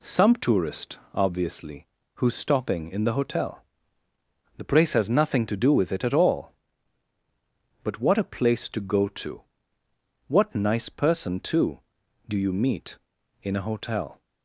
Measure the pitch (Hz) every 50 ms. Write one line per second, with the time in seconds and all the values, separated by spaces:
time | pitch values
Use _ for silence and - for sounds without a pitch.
0 | - - - - 190 226 240 - - 131 110 95 85 76 - - - _ - -
1 | - _ - - 98 95 87 90 90 80 - - - 73 73 69 - _ _ _
2 | _ _ _ - 127 123 - - - - 147 131 127 - 95 82 80 80 87 104
3 | 107 117 113 135 139 - - 165 143 95 - - _ _ _ _ _ _ _ _
4 | _ _ _ _ _ _ _ _ _ _ _ - 104 - 135 151 170 - - 120
5 | 101 98 117 143 156 - - 120 113 - 104 95 113 139 151 117 92 - 98 92
6 | - 120 131 151 180 151 92 71 - - _ _ _ _ _ _ _ _ _ _
7 | _ _ _ _ _ _ _ _ _ _ _ _ _ _ _ _ _ 110 101 107
8 | 117 151 202 226 185 _ - - 127 120 120 110 - - - 110 101 95 98 98
9 | 101 98 _ - - 78 62 - _ _ _ _ _ _ _ _ _ _ _ _
10 | _ _ _ _ _ _ 131 185 208 - - 107 101 104 110 117 - - _ -
11 | 143 156 170 - - 92 90 92 - - - 165 139 85 71 - _ _ _ _
12 | _ _ _ _ _ - 107 101 98 98 92 95 120 135 110 80 _ - - _
13 | _ _ _ _ _ _ _ _ - 101 98 98 92 110 110 104 - - 113 104
14 | 80 - - _ _ _ _ _